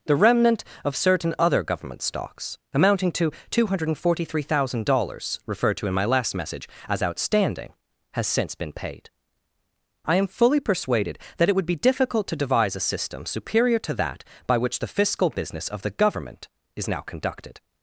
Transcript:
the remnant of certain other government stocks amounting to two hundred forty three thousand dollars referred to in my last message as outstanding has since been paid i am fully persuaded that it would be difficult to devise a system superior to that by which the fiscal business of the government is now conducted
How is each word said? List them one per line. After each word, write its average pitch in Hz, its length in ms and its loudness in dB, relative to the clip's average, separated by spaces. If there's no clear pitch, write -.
the 147 80 6
remnant 233 480 4
of 139 120 -2
certain 180 420 2
other 147 240 2
government 76 400 -6
stocks - 560 -8
amounting 185 400 2
to 160 180 0
two 233 160 2
hundred 160 280 -2
forty 170 220 0
three 160 240 -4
thousand 135 420 -2
dollars 101 640 -2
referred 107 320 0
to 107 100 -4
in 92 60 0
my 95 120 0
last 123 280 0
message 78 340 -6
as 104 140 0
outstanding 92 720 -2
has 113 120 -2
since - 300 -2
been 80 180 -8
paid - 380 -10
i 160 100 2
am 190 140 2
fully 262 320 4
persuaded 113 580 0
that 170 120 4
it 190 60 2
would 180 120 2
be 175 80 0
difficult 240 540 2
to 165 80 -4
devise 117 400 2
a 92 40 -4
system - 440 -6
superior 233 540 0
to 160 160 -4
that 80 280 -2
by 123 100 4
which 120 220 0
the - 80 -2
fiscal 175 440 0
business 82 360 -4
of 104 140 -6
the 101 100 -2
government 76 560 -2
is 107 100 -6
now 87 140 -2
conducted - 580 -8